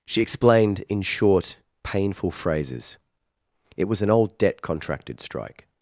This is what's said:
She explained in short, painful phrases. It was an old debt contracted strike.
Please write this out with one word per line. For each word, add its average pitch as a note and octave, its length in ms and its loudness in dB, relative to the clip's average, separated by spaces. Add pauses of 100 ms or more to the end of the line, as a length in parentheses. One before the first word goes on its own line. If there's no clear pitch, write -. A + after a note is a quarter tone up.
She - 160 0
explained A2+ 680 4
in G2+ 140 -2
short, F#2+ 560 2 (240)
painful G2 480 -2
phrases. D2 680 -6 (800)
It - 100 -2
was G2+ 160 -2
an G#2 80 0
old A2 280 2
debt - 240 0
contracted D2 580 -8
strike. - 480 -12 (140)